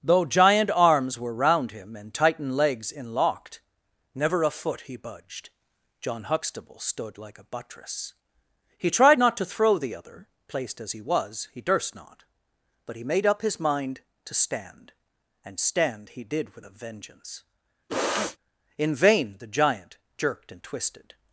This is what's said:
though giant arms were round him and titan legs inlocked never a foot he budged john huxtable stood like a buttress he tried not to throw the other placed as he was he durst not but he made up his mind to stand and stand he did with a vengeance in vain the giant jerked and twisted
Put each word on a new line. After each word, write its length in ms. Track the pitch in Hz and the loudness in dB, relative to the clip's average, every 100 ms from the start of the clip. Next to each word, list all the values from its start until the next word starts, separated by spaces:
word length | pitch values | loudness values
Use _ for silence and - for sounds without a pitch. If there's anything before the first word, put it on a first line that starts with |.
though 220 | 139 180 | 4 2
giant 460 | 156 185 190 208 208 | 4 6 6 6 2
arms 480 | 170 170 147 131 120 | 6 6 6 2 -4
were 140 | 120 | -6
round 380 | 117 139 165 120 | 0 2 2 0
him 240 | 104 95 | -8 -12
and 180 | 110 107 | -14 -12
titan 440 | - 160 160 139 131 | 2 2 2 -4 2
legs 340 | 147 120 110 | 2 0 -8
inlocked 680 | 147 120 117 160 104 - - _ _ _ _ _ | -10 -6 0 0 0 -14 -20 _ _ _ _ _
never 260 | 131 151 175 | -2 0 2
a 80 | 156 | 0
foot 320 | - 160 - | -2 -6 -6
he 140 | - | -10
budged 560 | 123 120 90 _ - - _ _ _ _ _ | -12 -12 -14 _ -16 -16 _ _ _ _ _
john 240 | 131 117 | -8 -8
huxtable 560 | 104 160 - - 85 - | -2 -2 -2 -8 -16 -10
stood 400 | - - 113 101 | -8 -6 -8 -10
like 180 | 107 - | -16 -18
a 60 | |
buttress 720 | - 120 - - - - - _ _ _ _ _ _ _ | -12 -12 -10 -18 -12 -12 -12 _ _ _ _ _ _ _
he 140 | 175 | -2
tried 280 | - 269 277 | 6 8 8
not 220 | 247 - | 4 2
to 80 | 185 | -8
throw 320 | - 220 190 | 2 2 2
the 160 | 127 | -2
other 340 | 87 - - 196 _ _ | -8 -12 -20 -20 _ _
placed 340 | 139 123 - | -8 -6 -10
as 100 | 107 | -10
he 80 | 110 | -10
was 480 | 110 165 104 110 - | -2 -2 -2 -10 -12
he 80 | 123 | -8
durst 320 | 135 185 - | 0 0 0
not 300 | 95 - - _ _ _ _ _ _ | -12 -20 -20 _ _ _ _ _ _
but 120 | - 113 | -14 -10
he 80 | |
made 200 | 120 175 | -2 0
up 160 | 208 208 | 2 0
his 180 | 220 - | -2 -2
mind 440 | 156 143 135 131 _ _ - | -2 -2 -4 -10 _ _ -8
to 80 | |
stand 580 | - - 120 95 - - _ _ _ _ _ 98 | -6 -4 -6 -10 -20 -20 _ _ _ _ _ -14
and 120 | 98 | -6
stand 520 | - 180 156 107 104 | -2 0 0 -2 -14
he 140 | - | -14
did 300 | 107 151 117 | -6 -6 -6
with 120 | - | -12
a 60 | 98 | -20
vengeance 720 | 98 117 110 - - - - _ _ _ _ _ - - - - - _ _ _ - | -14 -14 -12 -18 -20 -18 -18 _ _ _ _ _ -4 -2 -2 -4 -8 _ _ _ -2
in 160 | 151 | -2
vain 420 | 135 185 214 113 95 | 6 6 6 0 -8
the 100 | 113 | -6
giant 520 | 123 147 110 87 - _ - | 2 2 2 -10 -20 _ -4
jerked 340 | 147 - - | -4 -4 -14
and 120 | 90 | -20
twisted 520 | - 127 - - _ - _ | -12 -8 -8 -10 _ -20 _